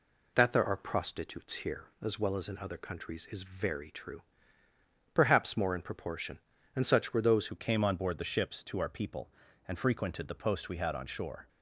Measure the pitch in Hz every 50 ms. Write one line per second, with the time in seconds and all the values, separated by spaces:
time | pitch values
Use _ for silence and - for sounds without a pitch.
0 | _ _ _ _ _ _ _ - 123 120 - 123 101 101 98 - - - - 95
1 | 85 - - - 82 - - - - - - - - 82 76 - - - _ _
2 | - 90 - - 104 98 95 98 90 - 98 - 95 92 90 82 - - 87 80
3 | - - 82 82 - - - 98 92 92 95 92 104 95 78 71 73 78 - -
4 | - - 67 80 _ _ _ _ _ _ _ _ _ _ _ _ _ _ _ _
5 | _ _ _ - 147 120 151 117 - - - 113 101 92 90 87 - - 92 -
6 | - 87 82 - - - 73 - _ _ _ _ _ _ _ 131 131 - 135 117
7 | - - - 117 107 117 113 107 - - 98 - - - 113 107 107 101 95 87
8 | 95 90 87 80 - - - 113 98 - - - - - - 95 82 71 - -
9 | 107 - - 65 58 - _ - - - _ _ _ - 90 - - 131 120 -
10 | 107 92 - - 78 71 78 - - 110 101 - - - 90 82 85 82 71 65
11 | 65 - - - 95 76 - - - - _ _